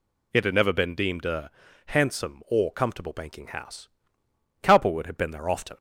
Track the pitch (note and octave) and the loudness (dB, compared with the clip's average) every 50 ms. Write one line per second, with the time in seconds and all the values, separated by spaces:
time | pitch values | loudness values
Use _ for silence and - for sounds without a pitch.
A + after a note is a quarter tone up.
0 | _ _ _ _ _ _ - A#2+ G2 G2+ F#2 G2+ G#2 G2 F2+ F#2 F2 F2 F2 E2 | _ _ _ _ _ _ 0 2 2 4 2 2 2 2 2 0 -2 -2 -2 -4
1 | G2+ F#2+ F2+ E2+ - F2 E2 D#2 C#2+ C2+ _ _ - - - _ _ - - D3 | -4 -4 -4 -4 -4 -4 -4 -4 -8 -12 _ _ -20 -20 -20 _ _ -2 2 2
2 | D3 B2+ - - - D#2 C#2+ C#2+ - - A#2+ A2+ F#2+ D#2+ _ - C3 A#2 - - | 2 2 -2 -6 -8 -8 -10 -14 -4 0 2 2 2 2 _ -2 -2 -2 -2 -6
3 | F2 E2 - - D#2+ D2 - D2+ C#2+ - - - - - - - - _ _ _ | -10 -10 -10 -10 -12 -12 -14 -16 -14 -12 -12 -12 -12 -12 -16 -18 -18 _ _ _
4 | _ _ _ _ _ _ _ _ _ _ _ _ - - G3+ G3 - G2 D#2+ E2 | _ _ _ _ _ _ _ _ _ _ _ _ 6 8 8 8 8 2 -2 -2
5 | D#2+ E2+ E2+ - E2+ D#2+ D#2+ D2+ D#2 F2 F2+ - - - - _ | -6 -8 -4 -4 -4 -4 -4 -6 -2 -2 -2 -2 -2 -14 -14 _